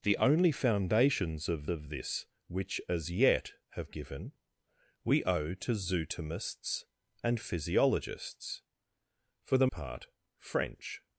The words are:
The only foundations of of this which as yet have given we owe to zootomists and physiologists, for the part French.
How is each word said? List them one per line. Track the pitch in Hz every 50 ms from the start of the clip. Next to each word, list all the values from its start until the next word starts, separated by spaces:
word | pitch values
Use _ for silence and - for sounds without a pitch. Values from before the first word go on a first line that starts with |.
| -
The | 104 101
only | - 104 127 151 170 185 170
foundations | - - - 123 107 104 95 87 107 113 127 143 - - 92 82 80 78 -
of | - 85 76 73
of | 85 87 78 76
this | 73 76 65 - - - - - _ _ _ _
which | _ 87 95 95 - - - - -
as | 90 85 78 82
yet | 87 95 127 131 92 69 - - - _ _ _
have | - 90 78 -
given | - 78 71 - 69 71 92 139 _ _ _ _ _ _ _ _ _ _ _ _ _ _ _
we | 113 135 156 -
owe | - 90 80 76 80 90
to | - - -
zootomists | 117 104 92 87 92 85 80 - - - 80 78 78 - - - - _ - - - - - _ _ _ _ _ _ _
and | - 117 120 110
physiologists, | - - - 82 73 85 85 110 135 131 107 80 - - 50 - - - - _ - - - - _ _ _ _ _ _ _ _ _ _ _ _ _ _ _ _
for | _ - 131 123
the | 131 131
part | - - 73 64 60 - - _ _ _ _ _ _ _
French. | - - - - - 58 - - - - - - _ _ _